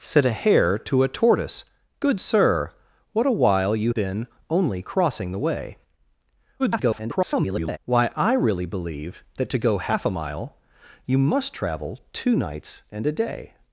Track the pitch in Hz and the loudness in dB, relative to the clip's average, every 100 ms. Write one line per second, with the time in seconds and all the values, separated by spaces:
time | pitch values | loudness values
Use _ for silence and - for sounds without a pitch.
0 | - 151 127 110 214 165 87 101 - 131 | 2 2 2 0 4 6 4 0 0 2
1 | 131 - 233 165 73 - - _ _ _ | 2 2 2 2 0 -8 -16 _ _ _
2 | 285 202 - 214 143 82 73 _ _ _ | 0 0 0 2 4 2 -2 _ _ _
3 | _ 214 269 202 117 95 95 110 113 117 | _ -2 0 4 4 4 2 2 0 0
4 | 95 98 120 _ _ 175 160 92 95 - | -2 -2 -6 _ _ 0 0 -2 -4 0
5 | 170 - 90 95 147 101 57 - _ _ | 0 0 -6 -4 -4 -4 -8 -14 _ _
6 | _ _ _ _ _ _ 262 220 120 - | _ _ _ _ _ _ -4 0 -2 -2
7 | 113 - 185 269 120 92 82 78 - 120 | -4 -2 0 0 0 -2 -4 -6 0 2
8 | 120 - 180 262 131 90 87 92 85 73 | 2 0 0 2 2 0 -2 -4 -4 -6
9 | 78 - _ - 123 120 117 101 - 214 | -8 -10 _ -6 -2 0 0 0 -2 -2
10 | 117 87 76 73 123 _ _ _ - - | -2 -2 -4 -6 -8 _ _ _ -20 -16
11 | - 135 135 262 - - 90 78 76 120 | 0 2 4 2 -2 -6 -4 -4 -6 -10
12 | _ - 247 214 90 76 - - _ 107 | _ -4 0 2 0 -4 -8 -12 _ -4
13 | 135 160 226 - - _ _ | -4 -2 -4 -6 -12 _ _